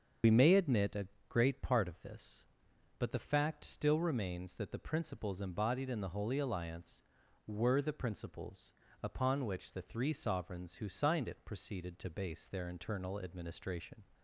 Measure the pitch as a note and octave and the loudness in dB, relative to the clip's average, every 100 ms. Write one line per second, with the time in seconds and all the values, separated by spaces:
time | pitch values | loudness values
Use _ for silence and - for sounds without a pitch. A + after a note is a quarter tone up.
0 | _ _ A#2 A2+ D3+ G3 D#3+ A2+ G2+ G#2 | _ _ 8 10 10 8 6 4 4 0
1 | G2 - _ A#2 B2+ C#3+ - B2 F2 D#2+ | -6 -10 _ 4 4 2 2 2 2 -4
2 | - - - - - _ _ _ _ _ | -12 -12 -12 -14 -20 _ _ _ _ _
3 | A#2 A#2 - D3 D3+ - - - D3 D#3 | -4 -4 0 2 2 -2 -8 0 2 2
4 | E3+ B2+ F#2+ F2 F#2 - G2+ G#2+ - D#3+ | 2 0 0 -2 -6 -6 -6 -6 -2 -4
5 | D#3+ A2 G#2 F#2 F#2+ F2+ A2 B2+ C3 A2+ | -2 -4 -4 -2 -4 0 0 0 -2 -2
6 | F#2+ G2+ G#2+ C#3 C3+ F#2+ E2+ E2 - - | -2 -2 -2 0 0 -2 -2 -6 -10 -16
7 | _ _ _ _ - G#2 A#2+ C3+ C#3+ C#3+ | _ _ _ _ -8 0 2 4 0 -2
8 | A#2+ G2+ F#2+ - F2 G2 - _ _ - | -4 -4 -8 -8 -10 -10 -18 _ _ -8
9 | G#2+ - B2+ C#3 A#2+ F#2 - F#2+ - A2+ | -8 0 0 0 0 -4 -4 -10 -6 -2
10 | C#3 D3+ A#2 F#2 F2 F2+ F2+ - G#2 - | -2 -2 0 0 -2 -8 -8 -6 -6 0
11 | D3 E3+ F#2+ - - G#2 - F#2+ F2 F2 | 2 2 -2 -6 -8 -8 -4 -4 -6 -6
12 | F#2 E2 F#2 D#2+ - F#2+ F2 F2+ - G2+ | -8 -4 -4 -4 -6 -4 -4 -6 -4 -4
13 | F#2 G2 F2+ F2+ E2+ - - F2 - - | -4 -4 -6 -6 -6 -6 -4 -4 -6 -16
14 | - _ | -20 _